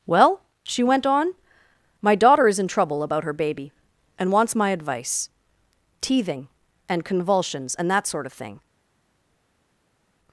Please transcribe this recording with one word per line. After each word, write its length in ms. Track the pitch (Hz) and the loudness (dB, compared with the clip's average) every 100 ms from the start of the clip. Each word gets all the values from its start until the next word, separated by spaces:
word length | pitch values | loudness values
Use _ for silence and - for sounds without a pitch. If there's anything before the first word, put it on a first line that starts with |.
| - | 0
"Well," 340 | 170 277 392 _ _ | 4 4 4 _ _
she 180 | - - | -10 -2
went 240 | 247 269 | 2 2
on, 300 | 269 277 339 370 _ _ _ _ _ _ | 2 0 0 -6 _ _ _ _ _ _
"my 140 | 208 | 0
daughter 320 | 208 233 285 208 | 4 6 6 4
is 100 | 196 | 2
in 120 | 185 | -2
trouble 340 | - 170 147 | 0 -2 -2
about 220 | 151 151 | -2 -4
her 80 | 156 | -4
baby, 400 | 151 151 147 139 _ _ _ _ - | -4 -4 -4 -12 _ _ _ _ -6
and 140 | 185 | 0
wants 240 | 202 233 | 2 2
my 160 | 226 202 | 0 -2
advice. 600 | 185 151 123 139 - - _ _ _ _ _ _ _ | -2 -6 -8 -6 -8 -8 _ _ _ _ _ _ _
Teething, 480 | - 262 180 135 139 _ _ _ - | -2 -2 -2 -8 -12 _ _ _ -6
and 160 | 175 | -6
convulsions, 720 | - 185 175 190 170 143 131 - | -2 -2 2 0 0 -8 -10 -6
and 120 | 175 | -2
that 160 | 196 - | -2 -2
sort 200 | 156 131 | -8 -10
of 80 | |
thing. 260 | - 110 104 _ _ _ _ _ _ _ _ _ _ _ _ _ _ _ _ _ | -14 -16 -16 _ _ _ _ _ _ _ _ _ _ _ _ _ _ _ _ _